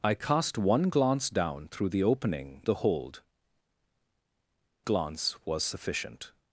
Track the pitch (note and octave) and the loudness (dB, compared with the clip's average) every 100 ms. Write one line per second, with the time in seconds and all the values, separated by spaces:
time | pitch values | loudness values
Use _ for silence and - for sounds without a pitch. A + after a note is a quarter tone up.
0 | G#2+ G#2 - D3+ D#3+ - F#2+ A#2+ F#3 D3 | 0 0 0 0 0 0 4 4 4 4
1 | C3 C3+ - G2+ E2+ C#2+ D#2+ - G2+ G2 | 4 2 0 0 0 -4 -10 -4 0 2
2 | G2 C3+ G#2+ D2+ C#2 C2+ - G#2 A2 D#2+ | 2 2 0 -4 -6 -4 -2 2 2 0
3 | C2 - _ _ _ _ _ _ _ _ | -4 -14 _ _ _ _ _ _ _ _
4 | _ _ _ _ _ _ _ _ - G2+ | _ _ _ _ _ _ _ _ 0 0
5 | D2+ D#2+ - - - D#2+ - - - - | 0 -4 -6 -6 -4 -2 -4 -4 -6 -6
6 | - A1+ - _ _ | -8 -14 -18 _ _